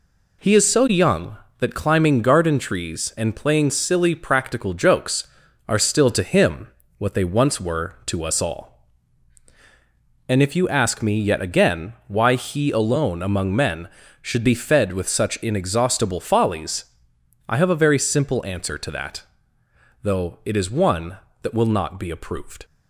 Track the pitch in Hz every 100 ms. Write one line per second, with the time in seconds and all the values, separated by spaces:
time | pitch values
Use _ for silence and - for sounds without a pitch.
0 | _ _ _ _ 190 208 - 240 262 175
1 | 165 82 92 107 - _ 123 - 151 156
2 | 160 131 123 151 165 139 - 95 85 80
3 | - - 113 - 147 151 147 - - 180
4 | 175 156 - 131 - 120 98 87 180 90
5 | - - - _ _ _ - 107 - -
6 | 131 113 92 190 139 69 - _ _ _
7 | 101 - 90 101 143 - 90 82 85 -
8 | - 87 80 - 85 - - _ _ _
9 | _ _ _ _ _ _ - _ _ _
10 | _ _ - 131 139 175 180 139 113 -
11 | 107 107 101 98 92 160 190 85 87 -
12 | - 101 120 127 - 143 147 110 110 139
13 | 135 87 95 98 95 104 135 82 85 -
14 | - _ - 120 117 117 - 151 98 92
15 | 90 - 110 - 113 107 90 110 123 -
16 | 101 87 - 214 196 82 78 - - _
17 | _ _ _ _ - 117 185 160 156 139
18 | - 147 139 123 98 87 - 76 - 69
19 | 69 - _ _ _ _ _ _ _ _
20 | 104 95 87 - - 107 92 127 185 87
21 | 82 95 _ _ - 113 113 107 85 95
22 | 90 80 - 87 - - - _